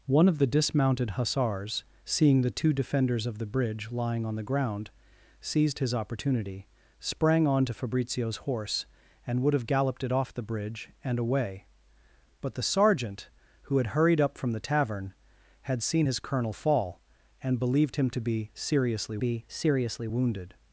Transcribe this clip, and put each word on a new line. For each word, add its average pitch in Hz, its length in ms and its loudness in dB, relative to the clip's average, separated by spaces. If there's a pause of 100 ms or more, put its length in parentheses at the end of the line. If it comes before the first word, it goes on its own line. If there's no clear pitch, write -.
One 151 200 6
of 165 120 2
the 139 80 4
dismounted 135 640 2
hussars, 110 720 -4 (200)
seeing 135 380 4
the 123 100 2
two 156 220 0
defenders 127 540 0
of 110 100 -6
the 110 80 -4
bridge 110 460 -4
lying 117 340 -2
on 110 100 -4
the 110 80 -4
ground, 110 460 -2 (500)
seized 151 380 0
his 123 160 -2
opportunity, 110 720 -2 (340)
sprang 160 480 2
on 135 180 4
to 120 80 -6
Fabrizio's 120 640 -2
horse, 113 500 -4 (400)
and 123 160 0
would 143 100 4
have 123 140 -2
galloped 135 360 0
it 123 80 -2
off 131 220 0
the - 80 -6
bridge 110 480 -6 (140)
and 123 160 -2
away, 117 460 -2 (760)
but 135 140 -6
the 123 80 -4
sergeant, 139 640 0 (340)
who 135 140 0
had 123 100 2
hurried 160 320 4
up 143 200 0
from 123 120 -2
the 110 80 -2
tavern, 110 540 -2 (500)
had 127 200 -4
seen 160 240 2
his 131 140 -2
colonel 120 340 -2
fall, 117 480 0 (420)
and 127 160 0
believed 135 380 2
him 131 120 2
to 120 120 -4
be 110 320 -2
seriously 117 640 0
be 117 300 -2
seriously 127 600 -2
wounded. 107 480 -2 (180)